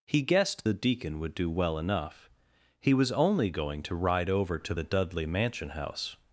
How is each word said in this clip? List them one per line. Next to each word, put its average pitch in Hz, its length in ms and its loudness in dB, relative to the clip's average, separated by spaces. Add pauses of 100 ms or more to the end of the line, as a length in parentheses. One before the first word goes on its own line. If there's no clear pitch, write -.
He 147 160 2
guessed - 440 2
the 110 100 2
Deacon 92 460 0
would 80 140 -4
do 87 160 -2
well 82 300 0
enough. 82 500 -4 (500)
He 139 140 4
was 131 180 4
only 147 380 2
going 73 340 -2
to - 120 -6
ride 90 340 2
over 95 300 0
to - 160 -4
the 85 120 -2
Dudley 87 420 -2
mansion 90 440 -4
house. - 460 -8 (160)